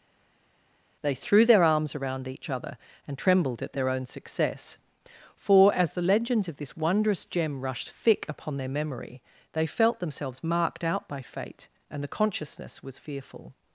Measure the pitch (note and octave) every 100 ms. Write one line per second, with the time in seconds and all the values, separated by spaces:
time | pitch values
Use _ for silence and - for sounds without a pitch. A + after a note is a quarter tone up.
0 | _ _ _ _ _ _ _ _ _ _
1 | D3 C3 - G#3 A3+ G#3+ E3 D#3 D3+ C#3+
2 | C3+ C3 C3 C3 - B2+ - - - -
3 | - C#3 - F#3 C#3+ A#2+ - C#3+ C3 C3
4 | B2+ C3+ - - C#3+ A#2 - - _ _
5 | - - - _ - G3 G3 F3+ F3+ -
6 | F3 G#3 A#3 A#3 F3+ C#3+ C#3 - D#3 G3+
7 | G#3+ F#3+ - F3+ D#3+ C#3 C3 B2+ - -
8 | A#3+ G#3+ - C#3+ - C#3 C3 C#3+ D#3 B2+
9 | - C3 _ _ _ D#3+ D#3+ - A3+ -
10 | E3 - C#3 B2 E3 E3+ E3+ - E3 F3+
11 | - C#3 - - B2+ - - _ _ D3
12 | C#3+ - G#3+ - - - B2 - C3+ -
13 | - C#3 - - D3 - _